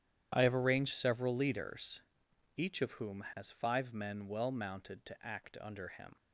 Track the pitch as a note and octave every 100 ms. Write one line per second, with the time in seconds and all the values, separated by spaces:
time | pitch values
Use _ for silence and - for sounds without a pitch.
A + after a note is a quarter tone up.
0 | _ _ _ B2+ B2+ B2+ B2+ C3 C3+ -
1 | B2+ A#2+ B2+ B2 C#3 G#2 G1+ - - -
2 | _ _ _ _ _ - F#3 - B2+ -
3 | G#2+ G2 G#2 - G2 - A#2 B2 B2+ A2
4 | G#2 G#2 G2+ G#2+ B2 C3 G2+ F#2+ - G2
5 | - - A#2 G#2 - - G#2+ G2+ F2+ -
6 | G2 - _